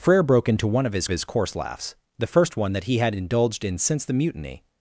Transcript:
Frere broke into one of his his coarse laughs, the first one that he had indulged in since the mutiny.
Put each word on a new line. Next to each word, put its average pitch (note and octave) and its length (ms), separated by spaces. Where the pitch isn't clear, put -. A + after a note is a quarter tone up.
Frere F#3 220
broke C3 260
into A2+ 160
one B2 220
of G#2+ 60
his F#2 160
his F2 140
coarse - 320
laughs, - 400
the A#2 80
first E3+ 320
one G2+ 160
that F#2+ 120
he B2 120
had A2+ 160
indulged A2+ 500
in F#2 140
since D3+ 260
the C3 120
mutiny. D#2 480